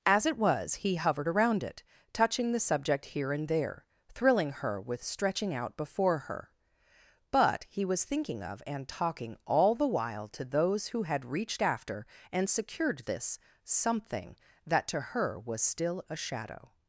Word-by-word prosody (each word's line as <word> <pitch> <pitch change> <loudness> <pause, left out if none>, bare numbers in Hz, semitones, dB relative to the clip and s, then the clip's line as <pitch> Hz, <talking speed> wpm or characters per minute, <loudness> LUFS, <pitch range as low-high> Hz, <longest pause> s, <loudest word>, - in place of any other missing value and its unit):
As 200 +2 +7
it 320 -2 +2
was 210 -4 +3
he 195 -3 0
hovered 160 -3 +1
around 215 +4 +4
it, - - -9 0.3
touching 235 +1 +3
the 235 - +1
subject 150 -8 +2
here 140 -1 -3
and 150 +2 -2
there, 160 -2 -1 0.2
thrilling 235 - +4
her 105 -8 -4
with 120 +4 -6
stretching 195 -1 -1
out 120 -3 -5
before 165 +3 +1
her; 135 - -10 0.7
but - - +4
he 200 - -3
was 185 -1 +2
thinking 285 - -3
of 100 +1 -9
and 140 -2 -7
talking 145 - -4
all 190 +10 +6
the 295 +5 +2
while 115 - -2
to 140 +6 -8
those 175 +10 +1
who 235 - -2
had 145 - -2
reached 155 - -3
after - - -1 0.3
and 185 +1 +1
secured 225 +10 0
this - - -3 0.2
"something" 230 -1 0 0.3
that - - +2
to - - -1
her - - -1
was 115 -1 -6
still 170 +10 +1
a 155 - -7
shadow. 120 -8 -7
165 Hz, 165 wpm, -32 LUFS, 140-210 Hz, 0.7 s, As